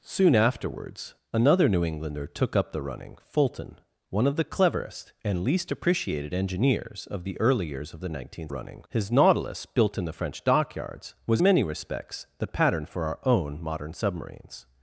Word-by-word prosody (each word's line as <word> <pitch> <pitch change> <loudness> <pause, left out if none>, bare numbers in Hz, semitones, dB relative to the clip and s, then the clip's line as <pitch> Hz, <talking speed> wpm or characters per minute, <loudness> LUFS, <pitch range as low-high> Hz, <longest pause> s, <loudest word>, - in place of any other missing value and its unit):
Soon 180 -8 +4
afterwards 115 +2 0 0.2
another 145 +11 +5
New 90 -4 +2
Englander 75 -2 -5
took - - -3
up - - +2
the 80 - -4
running, 70 -3 -9
Fulton - - -1 0.3
one 110 +7 +2
of 140 - +1
the 165 - +2
cleverest 180 +3 -1
and 95 -4 -1
least 175 - 0
appreciated 75 - -1
engineers 95 +3 0
of 100 -4 -7
the 95 0 -7
early 115 -6 +3
years 75 +1 -8
of 80 - -13
the 90 - -4
nineteenth 75 +1 -9
running. 70 -4 -9
His 105 -1 -2
Nautilus, 145 +9 +4
built 110 -5 +1
in 90 - -1
the 80 - -5
French - - -6
dockyards, - - 0
was 115 +8 +3
many 190 -1 +6
respects 75 -1 -6
the - - -2
pattern 80 -2 +1
for 85 -1 -5
our 80 - -3
own 85 - +1
modern 80 -1 -5
submarines. 90 -5 -6
95 Hz, 175 wpm, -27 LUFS, 80-125 Hz, 0.3 s, many